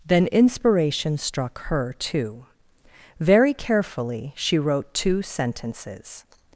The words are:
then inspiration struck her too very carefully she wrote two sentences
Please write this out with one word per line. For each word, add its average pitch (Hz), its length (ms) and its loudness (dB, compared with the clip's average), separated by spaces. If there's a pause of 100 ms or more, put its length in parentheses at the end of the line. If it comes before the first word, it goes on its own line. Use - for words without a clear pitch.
then 175 220 4
inspiration 185 880 2
struck - 460 -6
her 131 360 -4
too 117 460 -6 (720)
very 214 340 6
carefully 127 800 -2
she - 220 -2
wrote 143 360 -2
two 190 280 0
sentences - 1000 -6 (320)